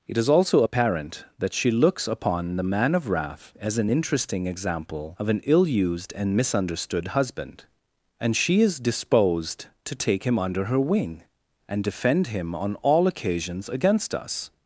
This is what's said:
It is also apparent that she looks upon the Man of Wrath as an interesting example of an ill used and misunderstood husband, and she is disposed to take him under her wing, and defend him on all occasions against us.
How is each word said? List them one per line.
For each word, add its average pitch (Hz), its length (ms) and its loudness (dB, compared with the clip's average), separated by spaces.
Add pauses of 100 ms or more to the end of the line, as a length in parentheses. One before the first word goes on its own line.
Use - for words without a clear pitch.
It 104 100 -2
is 113 100 2
also 160 360 6
apparent 107 640 0 (140)
that 92 140 -2
she - 180 2
looks 123 380 2
upon 87 480 -2
the 92 60 -2
Man 104 320 0
of 151 140 -2
Wrath 76 520 -4
as 107 180 -2
an 107 120 0
interesting 117 580 -2
example 85 720 -6
of 107 100 -2
an 107 160 2
ill 170 220 4
used 92 480 0
and 98 220 0
misunderstood 92 720 -2
husband, 98 560 -4 (560)
and 117 160 0
she 185 240 2
is 190 180 2
disposed 101 880 2 (180)
to - 100 -8
take 101 300 -2
him 120 140 2
under 95 260 -2
her 123 140 0
wing, 135 440 -2 (440)
and 101 160 -4
defend 127 440 0
him 87 280 -4
on 98 220 -4
all 160 300 2
occasions 87 640 -4
against 131 460 0
us. - 360 -10 (140)